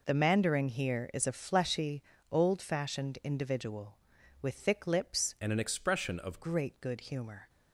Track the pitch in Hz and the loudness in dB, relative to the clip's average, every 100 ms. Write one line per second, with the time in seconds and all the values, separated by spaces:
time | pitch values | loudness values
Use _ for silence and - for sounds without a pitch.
0 | - 143 151 196 180 143 139 117 135 120 | 2 4 6 6 4 2 0 0 0 0
1 | 120 123 - - - 185 175 - 151 143 | -2 -2 -2 -2 2 2 2 0 -2 -4
2 | - - _ 156 175 190 - 151 143 - | -12 -20 _ 4 4 4 -2 -2 -2 -4
3 | 139 131 143 143 135 131 117 107 104 - | -4 -4 -4 -2 0 -2 -2 -8 -12 -16
4 | _ - - - 135 - - 208 - 170 | _ -20 -20 -6 -4 0 0 0 2 0
5 | - - - - 107 107 110 - - 180 | 0 -2 -2 -2 0 0 0 -2 0 0
6 | - 87 95 - 165 165 139 _ 131 120 | -2 -4 -6 -8 -4 -2 -2 _ -6 -6
7 | - 135 113 101 - _ _ | -6 -8 -8 -12 -18 _ _